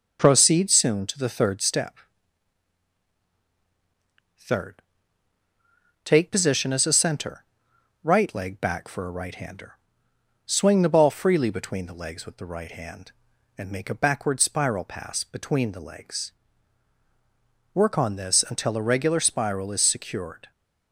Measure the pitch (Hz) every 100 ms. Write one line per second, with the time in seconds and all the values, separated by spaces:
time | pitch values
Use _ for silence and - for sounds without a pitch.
0 | _ _ 147 131 - 160 98 - 139 101
1 | 98 143 127 - 107 98 - 151 - -
2 | _ _ _ _ _ _ _ _ _ _
3 | _ _ _ _ _ _ _ _ _ _
4 | _ _ _ _ - 110 92 - _ _
5 | _ _ _ _ _ _ _ _ _ _
6 | - 156 180 202 170 131 135 135 165 -
7 | 170 147 - - _ _ _ _ _ _
8 | 151 196 202 104 95 98 95 87 - -
9 | 90 87 90 - 87 95 95 - _ _
10 | _ _ _ _ - - 196 202 170 160
11 | 147 - 190 175 120 92 - 98 87 85
12 | 82 85 - - 90 85 82 - 82 98
13 | 92 _ _ _ _ - 101 95 - 107
14 | 147 139 - 135 - 156 139 98 82 -
15 | - - - - - 143 117 92 76 85
16 | - - - _ _ _ _ _ _ _
17 | _ _ _ _ _ _ _ 175 214 -
18 | 117 98 95 95 - 120 123 110 110 127
19 | 156 165 - - 110 98 98 101 - -
20 | - 107 85 85 - _ _ _ _